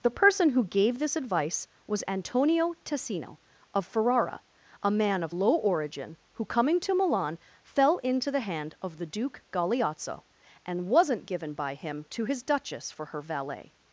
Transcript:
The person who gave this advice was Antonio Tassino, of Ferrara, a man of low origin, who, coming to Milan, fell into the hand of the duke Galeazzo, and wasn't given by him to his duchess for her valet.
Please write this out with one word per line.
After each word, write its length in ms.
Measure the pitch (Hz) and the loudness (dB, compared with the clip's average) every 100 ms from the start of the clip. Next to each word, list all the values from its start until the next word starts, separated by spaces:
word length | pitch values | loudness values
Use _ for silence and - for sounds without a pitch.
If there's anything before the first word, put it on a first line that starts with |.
The 60 | 240 | 0
person 400 | 240 392 - 330 | 6 4 6 4
who 140 | 247 | 4
gave 320 | 202 202 208 247 | 2 2 2 2
this 180 | 294 | -2
advice 520 | 320 254 180 151 - - _ | -4 0 0 0 -4 -8 _
was 180 | - 208 - | -6 -4 -2
Antonio 680 | 190 - 247 294 330 339 330 | -4 -2 2 2 2 0 -4
Tassino, 540 | - 285 - 185 123 - _ _ _ | -6 -6 -4 -6 -8 -14 _ _ _
of 120 | 202 | -4
Ferrara, 560 | 180 226 226 254 175 - _ _ _ - | -2 0 2 2 0 -6 _ _ _ -4
a 80 | 202 | 0
man 320 | 208 208 190 | 2 2 0
of 140 | 165 | -2
low 220 | 175 202 | 2 4
origin, 640 | 311 208 170 151 147 117 160 _ | 4 2 0 -2 -6 -10 -12 _
who, 100 | - | -8
coming 340 | 220 233 262 349 | -2 2 4 2
to 140 | - | 2
Milan, 420 | 370 381 214 151 165 - _ | 2 2 2 0 -6 -14 _
fell 320 | - - 277 349 | -4 4 4 4
into 340 | 254 262 277 | 0 0 0
the 80 | 269 | -2
hand 360 | 214 160 151 - | -2 -4 -6 -8
of 180 | 185 160 | -10 -8
the 80 | 165 | -8
duke 360 | 208 269 - _ | -4 -6 -8 _
Galeazzo, 720 | 180 175 254 175 156 - - _ _ - - | -2 0 0 -2 -4 -10 -10 _ _ -20 -16
and 220 | - 175 180 | -6 -4 2
wasn't 380 | 277 294 233 | 4 4 -2
given 280 | - 175 156 | -4 -6 -4
by 220 | 147 143 | -6 -6
him 300 | 139 160 147 156 | -6 -8 -8 -8
to 140 | - | -6
his 180 | 220 269 | -4 -4
duchess 480 | - 285 - 127 - | -2 -2 -2 -10 -10
for 160 | - 151 | -10 -8
her 140 | 151 | -8
valet. 520 | 156 147 139 117 - _ _ | -6 -6 -4 -8 -12 _ _